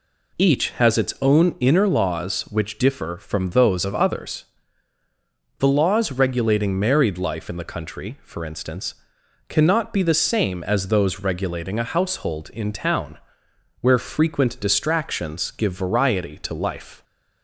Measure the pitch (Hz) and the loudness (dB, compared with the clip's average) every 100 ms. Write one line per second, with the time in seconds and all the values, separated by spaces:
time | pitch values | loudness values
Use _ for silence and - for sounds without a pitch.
0 | _ _ _ - 196 135 - - 120 110 | _ _ _ 2 2 4 -2 2 2 4
1 | 107 - 135 151 180 - 123 170 202 131 | -2 0 4 6 4 2 2 4 2 2
2 | 95 85 90 - - 104 101 - 131 - | 0 0 -4 -6 -2 -2 -2 0 0 0
3 | 80 87 - 98 92 123 120 92 98 101 | -8 -8 -4 -2 2 4 4 2 -2 0
4 | 185 - - - _ _ _ _ _ _ | -2 -2 -8 -14 _ _ _ _ _ _
5 | _ _ _ _ _ _ 139 139 165 214 | _ _ _ _ _ _ 2 4 2 2
6 | 220 127 131 123 113 107 101 95 104 147 | 0 0 0 2 2 2 2 0 2 4
7 | 120 87 87 80 - 87 85 - 82 - | 2 0 -4 -4 -6 -8 -6 -8 -8 -10
8 | 90 135 _ - 82 78 - 85 - - | -10 -12 _ -8 -8 -8 -8 -8 -10 -12
9 | _ _ _ _ _ - 156 214 - 196 | _ _ _ _ _ 2 4 2 0 0
10 | 165 156 - 226 117 90 82 104 92 107 | 0 0 0 0 0 -2 0 -2 2 2
11 | 98 - 95 90 92 85 85 104 117 170 | 2 0 -4 -2 -2 -4 -4 -4 -2 -2
12 | 185 - 92 80 80 - 104 101 165 151 | -2 -4 -4 -4 -8 -6 -6 -2 -2 -2
13 | 73 76 _ _ _ _ _ _ 123 123 | -4 -14 _ _ _ _ _ _ 2 2
14 | - - 160 - 127 - 101 - 156 165 | 0 0 0 2 0 0 -2 0 0 -2
15 | 151 - 80 82 - - 104 90 92 113 | -4 -6 -6 -6 -8 -2 -4 -2 -2 2
16 | 135 95 85 78 - 80 92 73 - - | 2 0 -4 -12 -8 -4 -4 -4 -14 -20
17 | _ _ _ _ | _ _ _ _